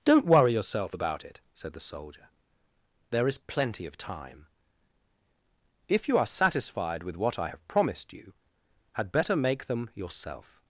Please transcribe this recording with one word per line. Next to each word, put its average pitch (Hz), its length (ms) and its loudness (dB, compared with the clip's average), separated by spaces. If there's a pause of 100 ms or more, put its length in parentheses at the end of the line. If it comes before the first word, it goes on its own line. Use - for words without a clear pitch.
"Don't 294 220 8
worry 147 280 8
yourself 101 420 -2
about 82 320 -4
it," - 160 -16 (120)
said 80 200 -10
the - 80 -12
soldier, - 480 -14 (840)
"there 120 160 2
is 135 120 -2
plenty 120 480 -4
of - 100 -14
time! 76 500 -12 (1400)
If - 200 2
you 254 100 4
are 117 80 4
satisfied 92 760 -2
with 85 140 -8
what 107 220 -2
I 85 100 -4
have - 200 -14
promised - 440 0
you - 220 -20 (580)
had 107 200 -6
better 170 240 2
make 135 300 0
them 117 280 -6
yourself." - 680 -12 (100)